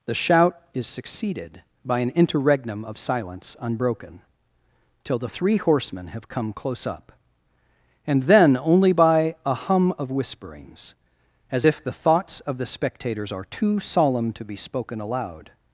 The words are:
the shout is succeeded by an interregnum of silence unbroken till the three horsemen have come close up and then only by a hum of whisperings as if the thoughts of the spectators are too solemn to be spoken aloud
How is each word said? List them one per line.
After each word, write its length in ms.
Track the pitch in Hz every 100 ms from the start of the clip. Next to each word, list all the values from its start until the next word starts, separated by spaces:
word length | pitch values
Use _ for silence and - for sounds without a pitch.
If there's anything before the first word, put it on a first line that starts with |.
the 80 | -
shout 420 | 117 - 165 175 - _
is 140 | 131 117
succeeded 720 | - - - 208 135 85 - _ _
by 140 | - 123
an 100 | 123
interregnum 760 | 170 175 151 139 139 123 104
of 160 | 110 110
silence 580 | - 127 92 90 - -
unbroken 600 | 120 113 123 113 85 87 _ _ _ _ _ _ _ _
till 140 | - 123
the 100 | 120
three 280 | - 185 214
horsemen 520 | - 147 - 92 90
have 200 | 113 -
come 240 | 131 110
close 360 | 101 139 123 120
up 260 | 80 _ _ _ _ _ _ _ _ _ _ -
and 160 | 139
then 340 | 131 214 165 127
only 360 | 147 180 190
by 420 | 175 160 160 160 -
a 80 | 139
hum 400 | 127 - 190 180 -
of 120 | 131
whisperings 840 | 135 123 - 92 73 69 76 - _ _ _ _ _ _
as 160 | 131
if 180 | 147 -
the 100 | 127
thoughts 480 | - 165 165 - -
of 180 | - 127
the 80 | 123
spectators 680 | - 135 _ 123 104 101
are 120 | 98
too 360 | 95 - 208 208
solemn 520 | - 185 147 127 117
to 120 | 104
be 120 | 104 101
spoken 440 | - 131 117 113
aloud 500 | 104 127 101 80 76 _ _